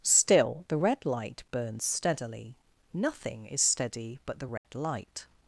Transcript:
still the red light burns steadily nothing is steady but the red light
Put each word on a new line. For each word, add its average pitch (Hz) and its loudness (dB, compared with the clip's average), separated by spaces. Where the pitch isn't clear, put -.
still 143 6
the 156 0
red 214 2
light 120 -4
burns 113 -4
steadily 113 -4
nothing 180 -4
is 139 -6
steady 117 -2
but 151 -8
the 135 -8
red 117 -10
light 135 -6